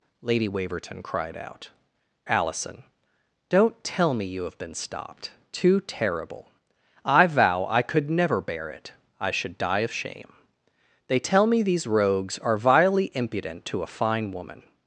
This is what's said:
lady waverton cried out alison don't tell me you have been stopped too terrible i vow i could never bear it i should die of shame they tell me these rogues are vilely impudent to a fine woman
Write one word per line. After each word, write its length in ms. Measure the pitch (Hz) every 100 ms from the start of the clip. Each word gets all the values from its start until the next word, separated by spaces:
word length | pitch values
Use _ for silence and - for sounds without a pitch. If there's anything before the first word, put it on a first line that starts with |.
| _ _
lady 260 | 120 120 107
waverton 560 | 98 92 87 - 92
cried 320 | - 92 80
out 340 | 82 - - - _ _ _ _ _ -
alison 560 | 110 82 - - - - _ _ _ _ _ _
don't 340 | 180 220 -
tell 300 | - - 170
me 120 | 120 95
you 180 | 92
have 140 | 85 _
been 160 | 85
stopped 580 | 80 - 85 - - - _ _
too 280 | - 180 196
terrible 720 | - - 107 85 82 98 - _ _ _ _ _
i 220 | - 143 180
vow 400 | 143 101 90 98
i 120 | 113
could 280 | - 160 143
never 320 | 165 175 107
bear 280 | - 82 80
it 220 | - - - _ _
i 120 | 98
should 260 | - 95 92
die 220 | 87 98
of 120 | 117
shame 420 | - - - - _ _ _ _ _ _ _ _
they 120 | 131
tell 260 | - 190 220
me 160 | 233
these 260 | 196 175 120
rogues 500 | 107 101 98 95 -
are 180 | 117 107
vilely 540 | 123 139 185 196 190
impudent 520 | 135 117 101 82 82 -
to 160 | 98
a 60 | 82
fine 440 | - 110 113 107
woman 320 | 90 87 - - _